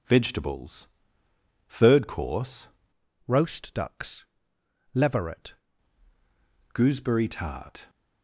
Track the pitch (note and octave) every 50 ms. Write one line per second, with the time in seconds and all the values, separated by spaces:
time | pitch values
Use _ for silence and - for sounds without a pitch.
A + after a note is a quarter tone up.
0 | _ _ B2 B2+ A#2 - - - D2+ D2 C#2 C2 B1+ - - - - _ _ _
1 | _ _ _ _ _ _ _ _ _ _ _ _ _ _ - - A#2 A#2 C#3 C#3
2 | A2+ - - - C#2 B1+ D2 G#2 B2+ B2+ - - - - _ _ _ _ _ _
3 | _ _ _ _ _ - A#2+ C#3 E3 - - - - - _ A2+ D#2+ - _ _
4 | - - - - - _ _ _ _ _ _ _ _ _ _ _ _ _ - B2
5 | C#3 C#3+ - A2+ F2 E2 - _ _ - - _ _ _ _ _ _ _ _ _
6 | _ _ _ _ _ _ _ _ _ _ _ _ _ _ _ - A#2+ C#3 C#3+ B2+
7 | - B2+ A#2 A2+ A#2 A2 - - G2 D2+ C2+ C2+ - - _ - - _ _ _
8 | _ _ _ _